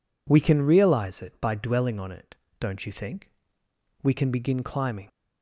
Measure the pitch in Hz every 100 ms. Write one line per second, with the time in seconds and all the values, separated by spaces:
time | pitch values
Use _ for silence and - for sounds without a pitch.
0 | _ _ - 151 156 147 143 175 196 131
1 | 95 - 90 _ 113 107 113 120 127 104
2 | 95 87 - - _ _ 107 95 - -
3 | 101 190 - _ _ _ _ _ _ _
4 | 135 131 131 123 123 127 127 139 131 104
5 | 101 _ _ _